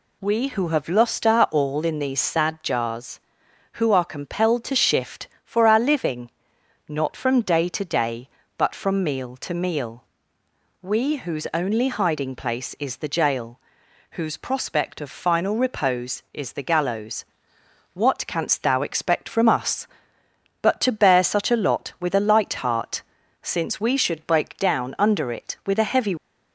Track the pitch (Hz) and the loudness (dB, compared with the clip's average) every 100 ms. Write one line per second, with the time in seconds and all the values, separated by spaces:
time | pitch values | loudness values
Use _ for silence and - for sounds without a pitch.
0 | _ _ 196 214 269 202 175 160 151 196 | _ _ -2 -2 -2 -2 0 0 2 2
1 | 226 - 226 226 220 156 139 143 165 151 | 2 2 2 4 4 2 0 0 -2 -2
2 | 143 135 - 160 156 160 - 123 120 113 | -2 -2 -2 0 0 -2 -2 -2 -2 -4
3 | - - _ _ _ _ _ - 226 196 | -10 -20 _ _ _ _ _ -2 2 2
4 | 175 156 - - 220 240 - 269 - 139 | 2 -8 -8 0 2 2 0 0 2 0
5 | 127 - - _ _ 233 226 220 247 302 | -2 -14 -18 _ _ 4 6 6 4 2
6 | 151 123 120 _ _ _ _ _ - 151 | 0 -2 -10 _ _ _ _ _ -8 -2
7 | 156 - 262 262 202 165 175 - 185 139 | -2 -2 2 2 4 2 2 -4 -2 0
8 | 117 117 131 _ _ - 156 - 196 196 | 0 -4 -12 _ _ -4 -2 0 -2 0
9 | 175 135 127 127 - 175 180 156 117 120 | 0 -2 -6 -10 -6 -4 -2 -2 -4 -10
10 | _ _ _ _ _ _ _ _ 185 214 | _ _ _ _ _ _ _ _ -2 0
11 | 269 294 175 156 - 170 185 220 262 226 | 0 -2 -4 -6 -4 -4 -2 0 0 0
12 | 185 151 131 127 127 117 - - 139 - | 0 0 -4 -4 -4 -4 -8 -8 -8 -6
13 | 147 - 147 135 117 123 _ _ _ _ | -4 0 0 0 -6 -14 _ _ _ _
14 | _ - 156 - - 262 - 151 - - | _ -8 -6 -8 -6 -6 -2 -4 -4 -8
15 | 143 - 180 170 190 220 254 - 139 123 | -12 -4 0 0 0 0 -2 0 -2 -2
16 | 123 - _ - 131 - 135 160 139 113 | -6 -10 _ -10 -8 -8 0 0 0 -4
17 | 107 - - _ _ _ _ _ _ 175 | -8 -12 -14 _ _ _ _ _ _ 0
18 | 233 - - - - - 143 131 139 - | 0 0 -4 -4 -2 -2 0 0 0 -4
19 | - - - - 233 135 - - - _ | -2 -2 0 2 4 2 -2 -8 -12 _
20 | _ _ _ _ _ _ 220 - - 220 | _ _ _ _ _ _ 0 2 -2 4
21 | 196 180 180 208 - 233 170 120 - - | 6 6 4 -2 0 0 2 0 -4 -6
22 | 175 196 208 214 - - 127 113 - - | 0 2 4 4 2 -4 -2 -2 -2 -10
23 | _ _ _ _ - 175 165 - 220 269 | _ _ _ _ -6 -4 -4 -2 0 0
24 | - 156 - 160 - - 190 147 127 - | 0 -4 2 0 0 -2 0 0 -4 0
25 | 214 196 127 117 - - - 196 214 254 | 2 2 -2 -4 -10 -10 -2 -2 2 0
26 | 214 170 _ _ _ | 0 -4 _ _ _